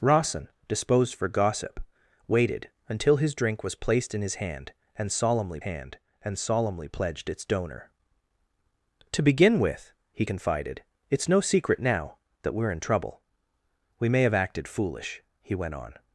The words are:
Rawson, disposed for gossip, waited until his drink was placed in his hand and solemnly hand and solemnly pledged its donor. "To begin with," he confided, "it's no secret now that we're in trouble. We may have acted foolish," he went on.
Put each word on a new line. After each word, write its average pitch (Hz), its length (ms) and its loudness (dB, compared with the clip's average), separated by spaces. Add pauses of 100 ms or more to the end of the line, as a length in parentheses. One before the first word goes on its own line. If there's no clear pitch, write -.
Rawson, 143 480 2 (180)
disposed 123 460 2
for - 140 -4
gossip, 101 520 0 (480)
waited 113 420 2 (200)
until 143 280 4
his 147 180 0
drink 113 280 -2
was 95 120 -6
placed 117 400 0
in 104 80 -2
his 95 120 -4
hand 76 380 -8 (240)
and 104 140 -4
solemnly 110 480 0
hand 73 400 -8 (240)
and 101 140 -6
solemnly 107 500 -2
pledged 85 420 -6
its - 160 -8
donor. 87 460 -4 (1200)
"To - 120 -2
begin 160 360 6
with," 85 340 -2 (180)
he - 140 -2
confided, 76 640 -4 (260)
"it's - 180 0
no 185 120 6
secret - 400 2
now 101 380 -2 (260)
that - 100 -2
we're 110 160 0
in 80 100 -4
trouble. - 420 -2 (760)
We 117 100 0
may 127 140 4
have 113 120 4
acted 92 340 -2
foolish," 80 560 -6 (180)
he 101 140 -4
went 85 180 -4
on. 58 220 -12 (180)